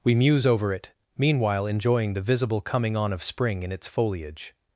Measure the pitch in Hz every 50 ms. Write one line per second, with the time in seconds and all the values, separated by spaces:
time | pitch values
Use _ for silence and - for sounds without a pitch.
0 | _ 123 117 120 127 143 151 139 127 131 120 104 104 101 95 95 - - _ _
1 | _ _ _ - 135 151 151 131 113 104 101 98 101 104 104 104 101 120 120 117
2 | 110 104 98 98 98 110 127 120 127 110 113 107 - - - 123 117 110 110 110
3 | 107 104 95 87 - - - - 127 117 101 92 90 90 95 92 - - - -
4 | 117 110 98 87 78 76 78 - - - _ _ _ _ _